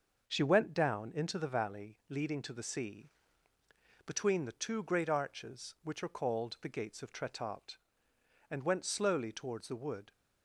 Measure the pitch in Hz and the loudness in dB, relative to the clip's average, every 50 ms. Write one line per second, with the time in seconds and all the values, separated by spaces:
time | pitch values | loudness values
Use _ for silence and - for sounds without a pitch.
0 | _ _ _ _ _ _ - - 147 135 180 185 156 - 156 175 156 139 113 104 | _ _ _ _ _ _ 0 2 6 8 8 6 6 4 2 4 4 4 4 0
1 | 110 113 - 151 160 170 - 185 160 139 127 120 110 101 101 104 101 107 110 _ | -2 -4 -2 -2 -2 -2 -2 -4 -4 0 2 2 2 2 -2 -8 -10 -12 -14 _
2 | _ _ 139 139 151 151 156 139 - - 120 117 113 - - 143 123 104 101 101 | _ _ -2 -2 0 0 -2 -4 -4 -6 -8 -8 -8 -4 -4 -4 -4 -4 -8 -12
3 | - 147 _ _ _ _ _ _ _ _ _ _ _ _ - _ _ _ - - | -18 -20 _ _ _ _ _ _ _ _ _ _ _ _ -20 _ _ _ -20 -16
4 | - - 147 - - 202 190 180 147 117 - _ - - 226 220 185 - 180 175 | -10 -6 -6 2 4 4 4 4 2 -2 -4 _ -4 -2 -2 -2 0 2 2 2
5 | 165 151 151 143 143 - - - - 117 127 127 - - - _ _ 156 151 - | 4 4 2 2 2 -2 -6 -12 -12 -12 -12 -12 -12 -14 -14 _ _ -6 -4 -4
6 | - 160 - - 151 127 117 113 117 120 - _ - 139 - 123 107 107 - - | -4 -6 -4 0 2 2 2 2 0 -2 -6 _ -10 -6 -4 -4 -4 -4 -6 -10
7 | 143 - - - 143 120 - - 123 107 101 101 _ - - _ _ _ _ _ | -12 -10 -6 -6 -6 -6 -4 -4 -4 -4 -4 -6 _ -16 -18 _ _ _ _ _
8 | _ _ _ _ _ _ _ _ _ _ 156 139 131 165 185 180 - - - - | _ _ _ _ _ _ _ _ _ _ -6 0 2 2 2 2 0 -4 -2 2
9 | 202 202 180 147 117 110 107 - - 127 117 110 - - 131 113 131 151 117 98 | 4 4 4 4 0 -2 -4 -6 -6 -4 -6 -6 -6 -6 -6 -4 -2 -4 -4 -4
10 | 101 - _ _ _ _ _ _ | -8 -16 _ _ _ _ _ _